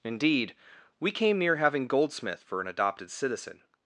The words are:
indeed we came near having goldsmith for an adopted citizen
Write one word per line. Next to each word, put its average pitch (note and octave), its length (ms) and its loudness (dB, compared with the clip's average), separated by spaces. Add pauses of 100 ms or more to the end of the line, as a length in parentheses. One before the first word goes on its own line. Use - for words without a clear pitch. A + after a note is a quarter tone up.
indeed A#2 520 0 (440)
we F#3+ 120 -2
came G#3 260 2
near F3 200 2
having C#3+ 300 2
goldsmith C3+ 540 0
for - 200 -6
an F#2 60 -6
adopted G2 440 -2
citizen G#2 500 -6 (240)